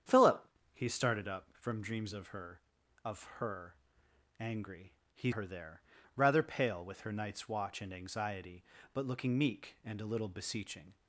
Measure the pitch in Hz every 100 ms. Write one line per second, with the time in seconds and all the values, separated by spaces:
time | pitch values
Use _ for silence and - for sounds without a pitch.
0 | - 254 202 - - _ _ - 120 -
1 | 127 107 98 95 - - 120 113 104 113
2 | 107 104 92 101 87 85 _ _ _ _
3 | 113 101 - - 117 95 87 - _ _
4 | _ _ _ _ 113 110 98 87 95 _
5 | _ - 127 113 95 92 80 80 _ -
6 | - - 139 151 160 - 123 90 87 98
7 | 107 104 107 - - 107 98 - 101 92
8 | 92 113 107 95 90 90 _ - - 135
9 | 135 127 131 123 143 - - - - 107
10 | 107 113 107 95 - 113 98 95 82 -